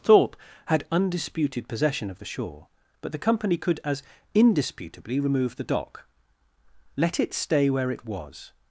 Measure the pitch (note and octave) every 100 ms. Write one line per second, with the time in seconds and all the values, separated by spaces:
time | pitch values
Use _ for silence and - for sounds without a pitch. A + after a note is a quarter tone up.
0 | - G#3+ B2 - - - - D#3+ - E3+
1 | F#3+ F3 - - C#3+ B2 - A2+ D3 -
2 | G2+ F2+ G#2+ - G2 D2 D#2 _ _ _
3 | F3 D3+ A3 A3+ G#3 E3+ - D#3 D3 C#3
4 | - - _ G#3 A#3+ D#3+ - - E2+ -
5 | G#2+ C3+ C#3 C3+ B2 - - A#2+ C2 -
6 | - _ _ _ _ _ - - - -
7 | E3+ - A#3+ - - D3+ C#3 C3+ B2+ A2+
8 | A2 F#2+ D2 - - _ _